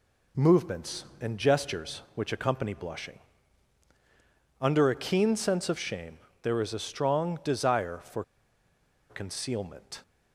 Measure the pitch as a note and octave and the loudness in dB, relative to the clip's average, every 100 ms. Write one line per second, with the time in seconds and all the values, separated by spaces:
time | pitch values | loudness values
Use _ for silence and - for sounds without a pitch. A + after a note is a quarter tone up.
0 | _ _ _ C#3 D3+ F3 - F2 - - | _ _ _ 4 6 6 4 -8 -8 -12
1 | - - A2+ A2 C3+ C#3+ - F2+ D#2 - | -14 -8 -6 2 4 4 2 -8 -8 -14
2 | - - G#2+ G#2+ C3 C3 G#2+ G2 E2+ D#2 | -12 -6 -4 -2 -2 -2 -4 -6 -10 -10
3 | - - _ _ _ _ _ _ _ _ | -12 -16 _ _ _ _ _ _ _ _
4 | _ _ _ _ _ _ C3+ D3+ C#3+ A#2+ | _ _ _ _ _ _ 2 4 4 2
5 | - F#3 A3 G#3+ - F3+ - D#3+ - F#2 | 0 2 4 2 0 0 0 -4 -4 -8
6 | E2+ D#2+ _ _ A#2 A#2 G#2+ A2 - - | -10 -16 _ _ -2 0 0 -4 -8 -2
7 | C#3 D3 E3+ E3 - B2+ C3 A#2+ F2 F2 | 0 2 0 -4 -2 0 2 2 0 -8
8 | - A2+ - _ _ _ _ _ _ _ | -8 -8 -8 _ _ _ _ _ _ _
9 | _ - G2 - - A2+ F2+ D2+ _ - | _ -12 -10 -8 -4 -4 -6 -12 _ -18
10 | _ _ _ | _ _ _